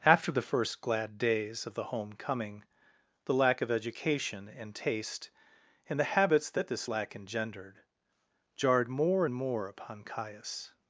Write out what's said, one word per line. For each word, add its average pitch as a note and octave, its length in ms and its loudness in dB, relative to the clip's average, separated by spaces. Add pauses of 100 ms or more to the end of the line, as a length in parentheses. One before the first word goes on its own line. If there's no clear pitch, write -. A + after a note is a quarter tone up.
After E3 280 8
the B2+ 100 2
first - 400 -2
glad A2 380 -2
days A2 480 0
of G#2+ 80 -10
the A2 100 -4
home G#2+ 280 -6
coming, G#2+ 500 -6 (640)
the C3+ 100 0
lack C3 260 4
of A#2+ 80 -2
education A2+ 800 -2
and A2 240 -12
taste, - 560 -4 (580)
and C#3+ 120 -2
the D3 40 2
habits D#3+ 460 4
that - 180 -2
this - 220 -4
lack A2 300 -4
engendered, G2+ 640 -8 (760)
jarred B2 340 2
more E3 380 2
and B2+ 100 0
more B2 340 -2
upon G#2 360 -14
Caius. - 720 -10 (160)